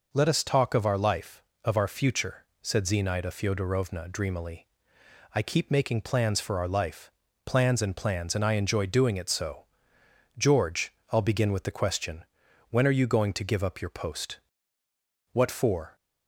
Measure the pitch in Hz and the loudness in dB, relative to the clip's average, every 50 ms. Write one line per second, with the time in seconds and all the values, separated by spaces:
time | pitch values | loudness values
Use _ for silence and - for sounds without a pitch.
0 | _ _ _ 135 147 160 151 - - - - 135 127 - - 120 104 107 101 98 | _ _ _ 2 4 4 2 0 0 2 4 4 4 4 2 2 2 2 2 4
1 | 101 107 95 82 - - - - _ _ _ _ - 117 98 110 101 95 - - | 2 2 2 0 -4 -12 -20 -20 _ _ _ _ -4 0 2 2 0 0 -2 0
2 | 139 135 - - - 92 - - _ _ _ _ - - - 110 98 90 104 104 | 0 0 0 0 -6 -6 -10 -14 _ _ _ _ -8 -2 -2 -2 0 0 0 0
3 | 98 95 92 90 87 87 - - - 101 98 92 95 90 95 95 95 - - - | 0 0 -2 -2 -4 -6 -6 -4 -2 -2 -2 -2 -2 -2 -2 -2 -2 -4 -8 -10
4 | 80 87 92 - 101 95 90 85 82 85 82 - _ _ _ _ _ _ _ _ | -10 -10 -6 -4 -4 -2 -4 -4 -6 -8 -12 -14 _ _ _ _ _ _ _ _
5 | _ - - - - _ - 110 110 - - 165 - _ 143 139 139 - 120 110 | _ -20 -20 -20 -20 _ -4 -4 -4 0 0 0 0 _ 0 0 2 0 -2 -4
6 | - - - 127 117 110 104 - - - 104 90 90 90 95 101 95 80 - - | -2 -2 0 0 2 2 0 -2 -2 -2 -2 -2 -2 0 0 0 0 -2 -6 -12
7 | - - _ _ _ _ _ _ _ - - 131 127 127 127 113 110 98 90 - | -20 -20 _ _ _ _ _ _ _ -2 0 2 2 2 2 0 0 -4 -4 -4
8 | - 110 95 87 85 90 - 107 104 107 110 104 101 95 113 107 98 95 92 123 | -4 -2 -2 -2 -4 -4 -2 0 0 2 2 2 0 0 0 0 0 2 2 2
9 | 131 123 104 92 87 - - - 87 78 71 - - _ _ _ _ _ _ _ | 2 4 0 -2 -4 -4 -4 -4 -4 -6 -8 -10 -18 _ _ _ _ _ _ _
10 | _ _ _ _ _ _ _ 120 - 143 143 127 95 82 87 - - - _ _ | _ _ _ _ _ _ _ 0 4 4 4 4 2 0 -2 -6 -6 -6 _ _
11 | _ _ - 113 104 113 104 110 107 104 98 92 _ 110 - - 107 95 - - | _ _ 0 2 2 2 2 2 2 2 0 -2 _ -6 -4 -2 -2 -2 0 -4
12 | - - 80 82 - _ _ _ _ _ _ _ _ _ - 117 131 139 135 131 | -6 -8 -10 -12 -16 _ _ _ _ _ _ _ _ _ 0 2 4 4 4 4
13 | 131 117 120 113 107 101 92 - 104 92 110 95 98 92 - - - 85 _ - | 2 4 4 2 2 2 0 -4 -2 -2 0 0 0 -2 -4 -6 -10 -10 _ -6
14 | - 82 76 - - - - - _ _ _ _ _ _ _ _ _ _ _ _ | -8 -6 -6 -8 -10 -10 -12 -18 _ _ _ _ _ _ _ _ _ _ _ _
15 | _ _ _ _ _ _ _ 117 127 - - - - 117 95 82 80 - _ _ | _ _ _ _ _ _ _ 0 0 0 0 0 0 0 0 0 -6 -12 _ _
16 | _ _ _ _ _ | _ _ _ _ _